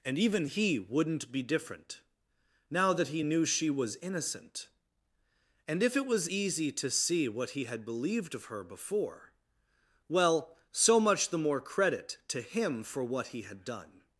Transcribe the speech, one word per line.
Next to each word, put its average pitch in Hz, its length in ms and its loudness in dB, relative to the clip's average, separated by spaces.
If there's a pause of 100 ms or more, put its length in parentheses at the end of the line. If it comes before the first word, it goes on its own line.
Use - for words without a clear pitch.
And 135 140 -2
even 196 280 4
he 165 360 2
wouldn't 139 520 -2
be 131 100 -2
different 120 600 -6 (680)
now 185 240 2
that 165 140 2
he 156 160 -2
knew 156 240 2
she 160 240 0
was 123 260 0
innocent; - 720 -8 (1000)
and 165 160 0
if 247 140 2
it 277 100 0
was 202 240 2
easy 165 440 0
to - 180 -4
see 165 380 2
what 113 220 -4
he 139 160 -6
had 113 200 -8
believed 156 480 -2
of 120 120 -10
her 104 180 -10
before, 104 680 -6 (760)
well, 165 480 4 (160)
so 226 280 6
much 214 300 4
the 170 80 0
more 147 220 2
credit - 580 0 (100)
to 123 140 -4
him 151 420 -4
for 131 200 -6
what 123 240 -4
he 117 140 -8
had 98 220 -14
done. 101 380 -10 (180)